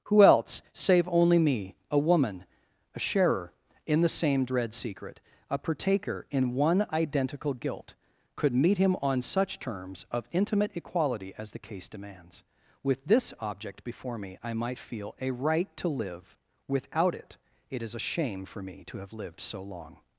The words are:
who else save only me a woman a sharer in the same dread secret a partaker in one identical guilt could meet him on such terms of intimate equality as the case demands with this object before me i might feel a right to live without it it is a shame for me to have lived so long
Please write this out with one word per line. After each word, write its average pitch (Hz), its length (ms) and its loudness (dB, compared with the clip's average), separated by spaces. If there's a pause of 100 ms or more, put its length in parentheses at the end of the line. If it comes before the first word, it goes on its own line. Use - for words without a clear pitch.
who 208 180 8
else 143 380 6 (120)
save 175 340 4
only 170 320 6
me 123 360 0 (140)
a 147 100 2
woman 143 460 2 (500)
a - 40 -8
sharer 127 540 0 (320)
in 156 160 2
the 170 80 4
same 139 360 2
dread 120 280 -2
secret - 460 -8 (300)
a 135 80 0
partaker 160 720 -2
in 127 240 0
one 165 360 4
identical 147 640 -2
guilt 123 420 -8 (400)
could 131 200 0
meet 165 220 4
him 190 240 4
on 135 200 0
such - 380 -2
terms 95 520 -8
of 120 200 -4
intimate 202 440 0
equality 123 600 -2
as 110 140 -8
the - 80 -12
case - 280 -10
demands 95 560 -14 (400)
with 135 220 0
this 226 340 2
object 104 440 -8
before 120 340 -8
me 95 240 -10
i 117 120 -6
might 120 260 -4
feel 104 420 -10
a 131 100 -2
right 156 460 -2
to - 100 -4
live 101 480 -4 (320)
without 160 460 0
it - 240 -14 (320)
it 120 140 -6
is 110 100 -8
a 117 60 -8
shame 104 480 -4
for 101 160 -10
me 92 240 -12
to - 120 -10
have 98 140 -10
lived 101 280 -10
so - 220 -8
long 85 380 -12 (200)